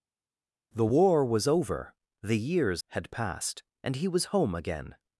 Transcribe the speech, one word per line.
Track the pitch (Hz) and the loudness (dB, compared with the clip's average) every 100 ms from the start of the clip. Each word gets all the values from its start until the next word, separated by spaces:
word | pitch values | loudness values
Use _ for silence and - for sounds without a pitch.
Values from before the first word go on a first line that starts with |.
| _ _ _ _ _ _ _ | _ _ _ _ _ _ _
The | 110 | 0
war | 110 135 190 160 127 | 4 6 6 4 2
was | 113 120 | 2 2
over, | 165 107 71 - _ _ _ | 2 0 -6 -8 _ _ _
the | 101 113 | -2 0
years | 123 180 117 87 - | 0 0 0 0 -4
had | 104 - | -8 -6
passed, | - 107 73 - - _ _ | -6 -6 -4 -8 -10 _ _
and | - 131 | -6 -4
he | 190 | -2
was | 175 - 202 | -2 0 0
home | 131 | 0
again. | 85 92 76 65 - _ | -2 -4 -6 -8 -16 _